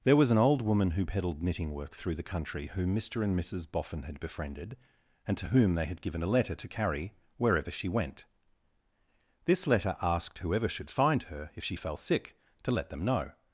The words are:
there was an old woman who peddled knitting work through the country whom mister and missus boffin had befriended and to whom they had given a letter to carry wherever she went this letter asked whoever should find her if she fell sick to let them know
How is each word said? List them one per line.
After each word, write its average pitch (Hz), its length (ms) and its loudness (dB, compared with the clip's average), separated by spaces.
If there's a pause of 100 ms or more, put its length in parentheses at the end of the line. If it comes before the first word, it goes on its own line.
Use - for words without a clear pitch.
there 135 120 8
was 143 160 6
an 113 60 8
old 127 260 6
woman 104 280 4
who 92 140 2
peddled 87 400 -2
knitting 85 280 0
work 71 220 -8
through 85 220 -4
the 78 160 -8
country 76 360 -4
whom 92 280 0
mister 110 260 -2
and 101 140 2
missus 87 320 -2
boffin 80 360 -4
had 73 180 -10
befriended 80 560 -8 (500)
and 101 100 0
to - 100 -6
whom 110 280 4
they 80 120 0
had 82 140 -8
given 82 220 -4
a 101 140 0
letter 107 180 0
to - 140 -10
carry 87 460 -4 (220)
wherever 95 340 2
she - 180 -6
went 87 360 -4 (1200)
this - 240 2
letter 101 340 2
asked 85 380 0
whoever 101 300 0
should - 220 -8
find 139 320 2
her 76 340 -10
if 87 80 -10
she 90 140 -6
fell 80 220 -6
sick - 400 -2 (280)
to 127 80 0
let 87 160 -2
them 76 160 -6
know 104 300 -2 (180)